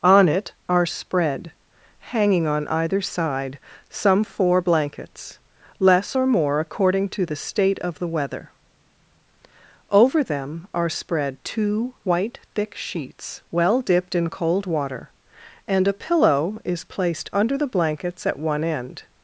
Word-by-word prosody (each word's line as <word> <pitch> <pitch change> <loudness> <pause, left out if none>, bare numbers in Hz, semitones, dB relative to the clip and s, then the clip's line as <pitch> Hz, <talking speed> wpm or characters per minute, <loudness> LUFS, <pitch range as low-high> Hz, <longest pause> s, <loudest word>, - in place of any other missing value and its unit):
On 190 +1 +9
it 185 +6 -1
are 180 -1 +3
spread 170 -2 -2 0.5
(hanging 205 -8 +1
on 150 0 -1
either 165 +5 0
side) 140 -7 -3 0.3
some 195 0 +3
four 185 -4 +2
blankets, 165 -5 -2 0.4
less 190 +6 +4
or 260 0 +3
more 155 - +2
according 195 +3 +1
to 185 -2 -2
the 155 -2 -5
state 195 +5 0
of 175 -4 -5
the 175 - -2
weather. 155 -4 -4 1.4
Over 260 +9 +6
them 150 - -6
are 170 0 +1
spread 145 -4 -3
two 220 +3 -2
white 185 +4 -1 0.2
thick 210 0 -3
sheets 155 -9 -7
well 175 +10 +3
dipped 180 -4 +1
in 170 -1 +1
cold 175 +5 -1
water, 140 -7 -3 0.6
and 190 -1 +2
a 200 - +4
pillow 200 - +2
is 175 -1 -4
placed 175 -4 -3
under 225 +7 +2
the 295 -1 0
blankets 175 -3 -2
at - - -1
one 155 0 -1
end. 145 -7 -4
180 Hz, 140 wpm, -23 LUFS, 155-200 Hz, 1.4 s, On